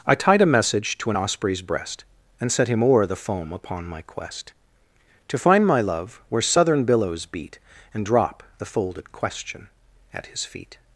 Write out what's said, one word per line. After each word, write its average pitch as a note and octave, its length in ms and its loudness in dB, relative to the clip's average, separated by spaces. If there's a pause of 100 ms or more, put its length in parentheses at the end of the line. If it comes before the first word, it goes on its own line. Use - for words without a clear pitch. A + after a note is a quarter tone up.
I C#3 80 4
tied G3+ 260 4
a G3+ 40 8
message A2+ 540 0
to A#2 120 -4
an G2+ 60 0
osprey's F#2+ 460 -2
breast, - 440 -8 (340)
And A#2+ 140 -2
set A#2+ 160 0
him A2+ 140 0
o'er A#2+ 220 4
the F#2 120 -4
foam F2 340 -6
upon F2+ 340 -10
my E2+ 160 -10
quest, - 520 -14 (760)
To C#3 100 -4
find G3 300 6
my C#3+ 140 4
love F#2 480 -4
where A#2 120 0
southern D#3+ 440 2
billows G2+ 400 0
beat, - 340 -12 (340)
And G#2+ 120 -6
drop A2 380 0 (140)
the - 80 -10
folded F#2 480 -6
question - 560 -10 (440)
at - 140 -12
his - 180 -12
feet. - 340 -16 (160)